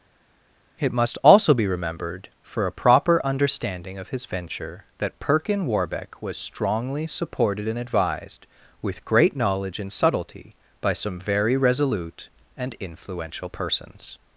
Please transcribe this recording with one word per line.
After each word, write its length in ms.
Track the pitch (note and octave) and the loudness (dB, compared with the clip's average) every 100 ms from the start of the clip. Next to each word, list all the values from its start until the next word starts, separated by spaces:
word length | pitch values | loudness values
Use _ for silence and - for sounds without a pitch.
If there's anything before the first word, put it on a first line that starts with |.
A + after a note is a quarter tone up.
| _ _ _ _ _ _ _ _ | _ _ _ _ _ _ _ _
It 140 | C#3+ | -2
must 260 | A#2+ A#2+ - | 0 0 6
also 300 | C#3+ G3+ - | 8 8 8
be 120 | B2 G2+ | 2 2
remembered 600 | F2+ E2+ E2 E2+ F#2 - _ | -2 -4 -6 -8 -8 -14 _
for 220 | - - F#2+ | -10 -4 -4
a 60 | |
proper 480 | - B2 B2+ - E3+ | 2 6 6 6 2
understanding 760 | C#3 C3+ C#3 - A2 F2+ F#2 F#2+ | 0 0 0 0 -4 -6 -8 -10
of 100 | - | -8
his 180 | B2+ - | -8 -6
venture, 600 | F#2 F2 - D#2+ F2+ _ _ | -6 -6 -8 -10 -12 _ _
that 220 | G2 _ | -6 _
Perkin 460 | - D#3 - G3+ D#3 | 0 0 2 -2 0
Warbeck 560 | G#2+ F2 E2 - - | 0 0 -4 -8 -10
was 160 | G#2 F2+ | -6 -4
strongly 680 | - - G2+ A2 B2 C#3+ D#3+ | -6 -2 -2 -2 -2 -4 -2
supported 640 | - E3 - A2+ G2+ G#2 | -2 -2 0 0 0 -4
and 100 | A#2 | -4
advised 680 | A#2+ G#2 F2+ D#2 F2+ - - _ - _ | 0 0 0 -2 -8 -16 -18 _ -20 _
with 240 | G2+ - | -4 -4
great 320 | - A2+ D#3+ C#3 | 2 4 4 2
knowledge 440 | A2 F#2+ G2 F2+ | -2 0 -4 -6
and 120 | G2 | -6
subtlety 640 | - D#3+ A#2+ E2+ - G2+ _ _ _ | 0 2 0 -6 -14 -18 _ _ _
by 120 | G2+ | -2
some 260 | F2+ G#2 F2+ | 0 -2 -4
very 380 | F#2+ G2+ A2 C3 | -2 0 2 2
resolute 760 | C3 B2+ C#3 G2+ E2 - - _ _ - | 2 2 0 -2 -6 -12 -20 _ _ -8
and 180 | C3 | -8
influential 760 | - F#2 D#2+ - F2+ E2 - F2+ | -8 -10 -10 -10 -8 -8 -8 -10
persons. 680 | - F2 - - - - - _ | -6 -4 -4 -6 -18 -18 -20 _